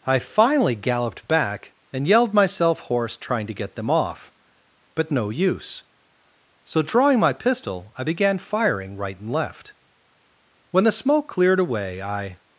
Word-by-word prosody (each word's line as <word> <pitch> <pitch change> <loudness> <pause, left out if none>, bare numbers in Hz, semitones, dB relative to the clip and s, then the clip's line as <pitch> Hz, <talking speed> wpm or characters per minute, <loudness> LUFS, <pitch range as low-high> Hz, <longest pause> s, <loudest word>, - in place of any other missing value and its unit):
I 130 0 +3
finally 235 - +3
galloped 120 0 -3
back 130 -11 0 0.2
and 135 +2 -3
yelled 225 +2 +5
myself 190 -5 +3
hoarse 120 -2 -3
trying 120 -4 -3
to 110 - -7
get - - -8
them - - -6
off; - - -1 0.6
but 160 0 -2
no 120 -7 0
use, 180 - -2 0.8
so 160 - 0
drawing 245 - +4
my - - +4
pistol 115 - -3
I - - -3
began 190 +6 +1
firing 175 - -2
right 95 -2 -7
and 110 +3 -9
left. - - -5 1.0
When 190 +3 +4
the 225 - +6
smoke 285 +7 +1
cleared 185 0 +3
away 100 - -3
I 100 -2 -6
160 Hz, 155 wpm, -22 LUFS, -, 1.0 s, the